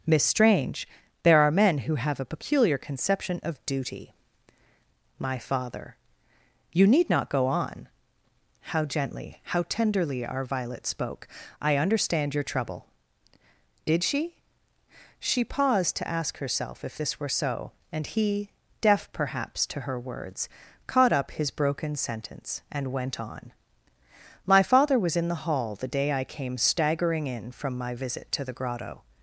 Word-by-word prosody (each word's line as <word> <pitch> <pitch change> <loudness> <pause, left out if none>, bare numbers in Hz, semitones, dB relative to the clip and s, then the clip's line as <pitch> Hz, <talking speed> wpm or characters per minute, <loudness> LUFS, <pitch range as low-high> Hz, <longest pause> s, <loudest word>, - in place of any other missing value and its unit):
"Miss 155 -3 +5
Strange, 215 - +4 0.3
there 165 -3 +9
are 150 0 +6
men 185 -3 +5
who 155 - -2
have 145 0 -1
a 135 - -3
peculiar 165 - +2
conception 175 +6 -1
of 165 -6 -6
duty. 135 -2 -5 1.0
My 130 -1 -2
father" 125 -1 -5 0.8
"You 190 +4 +7
need 320 - +6
not - - +1
go 135 -3 +2
on." 130 - -2 0.8
How 160 -1 +1
gently, 140 -1 -5
how 175 - 0
tenderly 180 - 0
our 130 +2 -4
Violet 125 -2 -5
spoke. - - -4 0.3
"I 150 -1 +3
understand 155 -4 +1
your 145 0 0
trouble" 115 -11 -5 1.0
Did 165 +2 +2
she? 310 - 0 0.9
She 245 - +2
paused 245 - +2
to - - -3
ask 165 -2 -2
herself - - -3
if - - -8
this - - -2
were - - -4
so, - - -1 0.2
and 155 -1 -4
he, 205 -2 -1 0.3
deaf 205 -2 +4
perhaps - - -2
to - - -6
her 130 -2 -4
words, 120 -7 -6 0.4
caught 255 -1 +6
up 140 - +1
his 150 -2 -1
broken 145 +1 -2
sentence 115 -4 -5
and 135 -3 -4
went 130 -1 -3
on: 115 -2 -10 0.9
"My 195 +1 +8
father 265 +5 +5
was 175 -7 +1
in 170 0 +1
the 170 -3 -3
hall 130 -10 -1
the 130 +6 -6
day 140 +1 0
I 135 -1 0
came 130 -2 -7
staggering 160 +3 +2
in 120 -2 -6
from 125 0 -5
my 125 0 -4
visit 125 0 -6
to 140 - -1
the 130 - -7
grotto. 120 -1 -6
150 Hz, 150 wpm, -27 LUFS, 130-180 Hz, 1.0 s, there